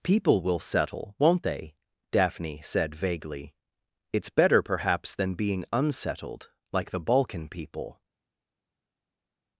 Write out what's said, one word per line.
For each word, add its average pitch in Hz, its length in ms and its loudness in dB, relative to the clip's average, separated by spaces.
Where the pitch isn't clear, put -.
'People 170 380 4
will 85 180 0
settle, - 600 -2
won't 170 240 4
they,' 78 340 -6
Daphne 85 520 0
said 80 320 0
vaguely. 78 580 -6
'It's 107 160 -2
better 151 320 4
perhaps 90 520 -2
than 95 200 -2
being 98 400 -2
unsettled, 85 760 -4
like 92 200 -2
the 87 120 -4
Balkan 98 460 0
people.' 76 500 -10